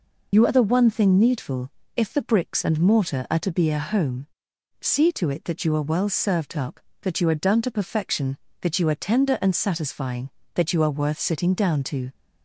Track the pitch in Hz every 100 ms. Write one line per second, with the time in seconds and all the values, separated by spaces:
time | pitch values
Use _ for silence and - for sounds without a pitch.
0 | _ _ _ 208 240 254 208 247 240 -
1 | 196 185 233 247 - 127 127 - _ -
2 | 226 - - 208 - - 170 156 180 226
3 | 185 131 - 165 196 175 160 151 151 214
4 | 143 123 139 _ _ _ _ _ - -
5 | 330 - 156 135 - 165 160 156 147 165
6 | 202 - - 175 151 151 131 - _ _
7 | 190 - 165 156 185 226 233 214 190 214
8 | - - 135 139 - _ 170 - 160 151
9 | - 247 269 269 190 180 202 165 147 -
10 | 131 123 131 - - - 165 165 156 143
11 | 147 151 - 165 175 190 190 147 135 139
12 | 127 _ _ _